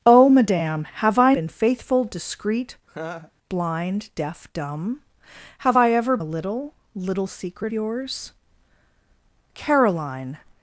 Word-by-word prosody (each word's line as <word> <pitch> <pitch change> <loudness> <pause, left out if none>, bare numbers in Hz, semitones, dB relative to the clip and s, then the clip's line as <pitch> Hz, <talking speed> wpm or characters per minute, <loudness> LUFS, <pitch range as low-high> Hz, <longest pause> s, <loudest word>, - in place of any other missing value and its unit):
Oh, 250 +3 +10
madame, 175 - +3
have 220 +2 +2
I 260 +2 +7
been 165 -12 +1
faithful, 250 - 0
discreet, 215 +4 -5 0.7
blind, 180 +4 -4
deaf, 155 +1 -7
dumb? 165 - -6 0.6
Have 255 -1 +3
I 240 -2 +6
ever 235 +2 +2
a - - -6
little, 195 - -6 0.2
little 190 0 -3
secret 200 +4 -8
yours?" 225 +4 -5 1.2
"Caroline!" 155 - 0
210 Hz, 105 wpm, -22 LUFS, 165-250 Hz, 1.2 s, Oh